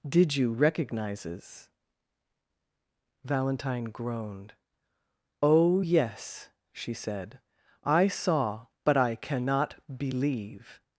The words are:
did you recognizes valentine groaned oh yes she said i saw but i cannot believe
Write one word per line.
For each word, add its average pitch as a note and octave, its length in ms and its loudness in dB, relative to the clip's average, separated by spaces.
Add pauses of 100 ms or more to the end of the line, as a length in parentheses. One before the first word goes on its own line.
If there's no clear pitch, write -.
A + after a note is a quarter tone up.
did D#3 280 4
you B2 180 2
recognizes A2 1160 -2 (1500)
valentine C3 640 -2
groaned A2 680 -8 (880)
oh E3 380 6
yes D#3+ 720 -2 (220)
she - 220 -8
said G#2 460 -8 (440)
i E3+ 260 4
saw A#2+ 580 -2 (180)
but D3 120 4
i B2 180 2
cannot C3+ 600 -2 (220)
believe B2+ 840 -4 (180)